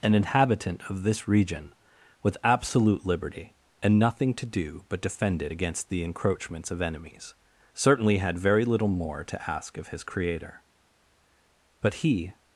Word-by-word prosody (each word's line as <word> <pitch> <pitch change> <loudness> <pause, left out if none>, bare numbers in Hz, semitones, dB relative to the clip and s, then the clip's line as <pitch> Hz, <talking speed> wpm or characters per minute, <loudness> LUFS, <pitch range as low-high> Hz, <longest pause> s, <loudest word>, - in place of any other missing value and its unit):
An 105 0 +5
inhabitant 105 -4 +3
of 95 -2 -6
this 110 +1 0
region, 90 -7 +1 0.5
with - - +1
absolute 115 -4 +3
liberty, 90 -2 -4 0.3
and 105 +1 +6
nothing 115 +3 +2
to 130 - -7
do 95 -10 -6
but - - -6
defend 95 -6 -1
it - - -5
against 85 +1 -4
the 90 -3 -3
encroachments 85 -1 -4
of 85 +1 -4
enemies, 80 -1 -8 0.4
certainly 110 -7 +4
had 85 -3 -2
very 105 +5 +4
little 110 -3 +2
more 80 -6 -3
to - - -7
ask - - -7
of - - -11
his - - -10
Creator. 85 -3 -5 1.2
But - - +1
he 90 +4 -1
100 Hz, 155 wpm, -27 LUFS, 85-110 Hz, 1.2 s, and